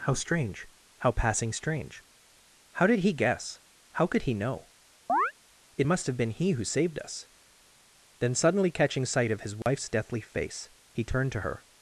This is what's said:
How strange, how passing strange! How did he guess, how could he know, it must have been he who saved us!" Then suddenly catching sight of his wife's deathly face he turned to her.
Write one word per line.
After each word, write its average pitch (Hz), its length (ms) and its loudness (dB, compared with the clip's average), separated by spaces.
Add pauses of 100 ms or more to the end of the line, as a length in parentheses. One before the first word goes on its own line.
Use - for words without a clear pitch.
How 135 100 2
strange, 123 520 -2 (300)
how 127 140 4
passing 113 420 0
strange! 147 500 -6 (680)
How - 160 4
did 220 140 6
he 190 120 4
guess, 117 460 0 (320)
how 170 160 2
could - 160 0
he 131 100 0
know, 110 360 -4 (1080)
it 135 100 2
must 175 220 0
have 127 100 -2
been 117 140 0
he 175 220 0
who 120 120 -2
saved 156 320 0
us!" - 300 -12 (920)
Then 120 160 0
suddenly 180 380 4
catching 135 340 0
sight 120 260 0
of 104 100 -2
his 104 140 -8
wife's 120 340 -2
deathly 110 320 -2
face - 500 -8 (200)
he 120 120 -2
turned 131 300 0
to 107 80 -4
her. - 260 -6 (160)